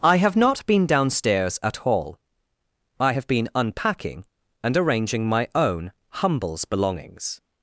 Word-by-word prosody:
I 180 - +7
have 200 +1 +3
not 250 +4 +4
been 200 -4 +4
downstairs 135 - +2
at - - -4
all. - - 0 0.8
I 135 0 +3
have 135 -1 -4
been 115 -3 0
unpacking 120 -4 -2 0.4
and 120 +6 0
arranging 115 - +1
my 115 +2 +1
own 90 0 0 0.2
humbles 140 - -2
belongings." 95 - -4
125 Hz, 135 wpm, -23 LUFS, 105-175 Hz, 0.8 s, I